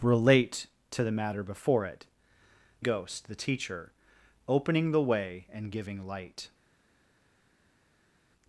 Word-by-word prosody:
relate 120 +1 +6 0.2
to 125 - 0
the 110 - 0
matter 105 -1 -2
before 100 0 +1
it; - - -11 0.7
Ghost, - - -3
the - - -11
Teacher, 135 -1 -4 0.6
opening 160 +4 +3
the 155 0 +5
way 95 -8 -1
and 105 -1 -9
giving 100 -3 -8
light. 95 -2 -10
110 Hz, 105 wpm, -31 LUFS, 100-130 Hz, 0.7 s, relate